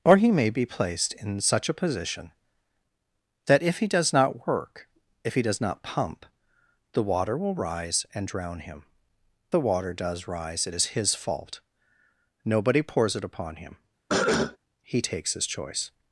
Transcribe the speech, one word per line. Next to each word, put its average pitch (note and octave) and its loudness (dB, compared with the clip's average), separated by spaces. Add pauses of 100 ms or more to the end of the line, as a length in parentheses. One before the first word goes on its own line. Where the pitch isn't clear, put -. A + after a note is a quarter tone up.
Or F3+ 10
he A3+ 6
may C3 4
be A#2+ 0
placed - -2
in G2+ -4
such - 2
a D#3+ -2
position F2 -4 (1120)
that C#3+ 6
if E3+ 0
he A3 2
does F3+ 2
not C3+ 2
work - -4 (360)
if - -4
he B2+ 2
does G#2+ 0
not G2+ -2
pump - -4 (680)
the A#2+ 2
water G2 0
will G3 -2
rise E2+ -4
and G2 -4
drown F2 -6
him. D2+ -14 (640)
The F3 2
water F#2 0
does F2 -6
rise E2+ -6
it F2 -8
is - -2
his G#2+ 0
fault. - -6 (840)
Nobody A2+ 2
pours A2+ 0
it G#2 -6
upon E2 -10
him. E2 -16 (1040)
He A#2+ -2
takes - -4
his - -4
choice. - -8 (220)